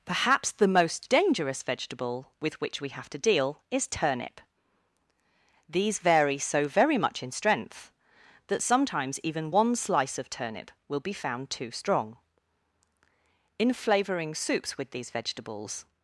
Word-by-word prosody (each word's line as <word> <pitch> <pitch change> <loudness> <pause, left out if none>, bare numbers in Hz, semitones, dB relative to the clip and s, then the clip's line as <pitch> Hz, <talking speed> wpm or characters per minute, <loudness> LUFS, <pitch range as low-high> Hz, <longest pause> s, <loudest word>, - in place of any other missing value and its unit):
Perhaps - - +3
the 205 - +4
most 175 -3 +3
dangerous 260 - +3
vegetable 125 0 -5
with 155 0 -3
which - - -5
we 140 - -6
have 130 +1 -12
to 150 - -8
deal 145 -6 +2
is 260 +1 0
turnip. - - -2 1.3
These 195 +5 0
vary 155 -5 +5
so 145 +1 +1
very 260 - +5
much 205 - -1
in 125 - -9
strength 210 +10 -1 0.6
that - - -1
sometimes 175 - +1
even 160 0 -4
one 225 +5 +4
slice 135 - 0
of 135 - -8
turnip 120 -4 -8 0.2
will 145 0 -4
be 195 +2 -5
found 135 -6 -6
too 130 -4 -5
strong. 120 - -2 1.4
In 245 +4 +4
flavouring 195 -8 0
soups 155 - -2
with 140 - -8
these 120 -1 -9
vegetables 110 -2 -7
155 Hz, 140 wpm, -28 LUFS, 130-200 Hz, 1.4 s, vary